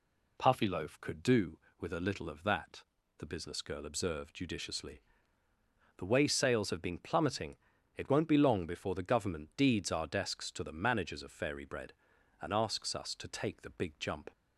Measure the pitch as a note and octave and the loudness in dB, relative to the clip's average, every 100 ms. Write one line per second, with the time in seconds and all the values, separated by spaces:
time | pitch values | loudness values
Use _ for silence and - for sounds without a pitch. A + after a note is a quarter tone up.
0 | _ _ _ _ C3 B2+ G#2 E2+ D2+ - | _ _ _ _ 4 4 2 0 -4 -8
1 | - E2 G#2+ B2+ E2 D#2+ _ _ F2 F2 | -10 -2 4 6 4 -6 _ _ -6 -2
2 | F#2 F#2+ E2 D2+ F#2+ F2+ - - _ _ | -2 -2 -6 -4 0 0 -2 -20 _ _
3 | _ _ D#2+ E2+ D#2 C#2+ - D2 D2 D2+ | _ _ -10 -8 -8 -10 -8 -8 -8 -4
4 | F#2 D2+ C#2+ - F2 E2 - - D2+ C#2+ | -2 -4 -8 -10 -8 -8 -8 -8 -10 -16
5 | _ _ _ _ _ _ _ _ _ - | _ _ _ _ _ _ _ _ _ -10
6 | F#2 B2+ D3 - C3+ A#2 G2 F2 F#2 F2 | 2 4 4 4 4 4 2 -2 -4 -6
7 | - E3+ D3 - D2+ - _ _ _ - | 0 2 2 0 -8 -10 _ _ _ -12
8 | E2+ C#3 D#3+ D3 C#3+ G#2 E2 F2 G2 F#2 | 2 2 6 6 6 4 0 -4 -4 -4
9 | F2+ A#2+ G2+ D#2+ D#2 - C#3 A2 E2+ E2+ | 2 2 2 -6 -10 2 4 4 2 -2
10 | E2 G2 F2 - - - D2+ D#2 A2+ A#2 | 0 -2 -2 -6 -8 -8 -8 -2 0 0
11 | D#2+ D2 C#2 - D#2+ C#2+ C#2+ D2 C2 _ | -2 -8 -12 -6 -6 -6 -8 -10 -10 _
12 | _ _ _ _ D#2 G#2 A2 - - C#2+ | _ _ _ _ -2 0 0 -2 -6 -8
13 | - - - - G#2+ - - - F2+ - | -8 -10 -10 -6 -6 -6 -16 -6 -6 -4
14 | - D#2+ - _ _ | -6 -6 -10 _ _